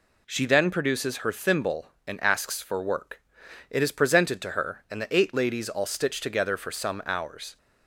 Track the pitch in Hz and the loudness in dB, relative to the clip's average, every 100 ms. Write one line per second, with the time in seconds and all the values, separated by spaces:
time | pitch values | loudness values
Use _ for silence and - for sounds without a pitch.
0 | _ _ - - 131 139 175 180 139 127 | _ _ -8 -4 4 6 6 0 0 0
1 | 135 - 113 - - 175 98 78 - _ | -2 -2 -4 -2 0 2 0 -2 -8 _
2 | - 104 104 98 - - - 95 95 92 | -12 0 2 2 -2 -8 -4 -4 0 -2
3 | - - _ _ - - - 139 143 - | -4 -20 _ _ -20 -20 -6 0 0 2
4 | 135 165 175 110 98 95 80 - _ 104 | 6 6 4 -2 -4 -4 -4 -8 _ -8
5 | 110 170 - 127 123 117 110 - 98 - | 2 2 4 2 0 0 -4 -4 -4 -2
6 | 135 - 131 107 98 98 - - 107 98 | -2 -2 -2 0 0 -2 -4 -6 -6 -6
7 | - 90 78 - - - _ _ | -4 -4 -6 -12 -16 -18 _ _